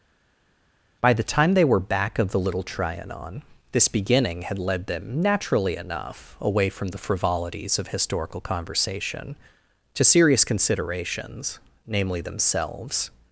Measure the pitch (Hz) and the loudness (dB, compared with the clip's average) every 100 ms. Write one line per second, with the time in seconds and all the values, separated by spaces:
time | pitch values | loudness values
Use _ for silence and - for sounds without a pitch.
0 | _ _ _ _ _ _ _ _ _ _ | _ _ _ _ _ _ _ _ _ _
1 | 123 113 110 - 160 190 151 101 95 98 | 4 4 2 2 4 6 6 4 2 -2
2 | 101 - 101 98 92 90 - - 87 87 | 0 0 0 0 0 -2 -6 -4 -4 -4
3 | 90 - 82 107 - - _ 123 - 110 | -10 -10 -10 -12 -16 -20 _ 0 2 0
4 | 98 127 107 85 - 95 92 92 95 85 | 2 2 2 -4 -6 -4 -2 -2 -2 -6
5 | 101 135 196 202 - 120 95 82 87 82 | -4 -2 0 0 0 0 2 -2 -6 -6
6 | - - - - - 101 95 - 98 92 | -8 -12 -18 -4 0 2 0 -2 -6 -6
7 | - 92 90 87 87 98 95 - 95 101 | -4 0 0 0 -4 -8 -4 -4 -2 -4
8 | - 90 80 - - 87 80 78 - 98 | -2 -2 -4 -8 -4 -4 -2 -2 -2 -4
9 | - - - 143 - _ _ _ _ - | -6 -8 -10 -12 -16 _ _ _ _ 2
10 | 139 175 165 127 - 107 - 101 85 90 | 6 8 8 6 4 0 0 0 -2 -4
11 | 87 - 107 117 120 - - _ - 107 | -4 -8 -8 -8 -10 -10 -20 _ -4 -2
12 | 95 90 87 90 - 90 82 - 123 - | 0 -2 -4 -2 0 0 -2 -8 -6 -6
13 | - - _ | -6 -12 _